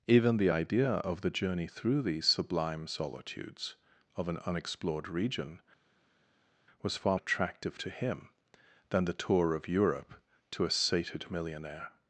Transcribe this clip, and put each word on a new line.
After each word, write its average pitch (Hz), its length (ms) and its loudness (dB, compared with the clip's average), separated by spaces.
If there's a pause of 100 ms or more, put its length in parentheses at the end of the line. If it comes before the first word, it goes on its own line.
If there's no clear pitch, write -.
Even 117 300 8
the 98 120 4
idea 90 440 2
of 92 300 -2
the 92 80 0
journey 90 380 -2
through 131 340 -2
these 82 240 -2
sublime 80 640 0
solitudes - 880 -8 (400)
of 87 140 -4
an 85 160 -4
unexplored 82 640 -4
region, 85 520 -4 (1200)
was - 160 -4
far 95 220 2
attractive - 640 -2
to - 140 -8
him 110 400 -6 (600)
than 92 140 4
the 87 100 0
tour 87 400 4
of 78 140 -6
Europe 87 460 2 (360)
to - 140 0
a 80 60 0
sated - 600 0
millionaire. 78 600 -8 (200)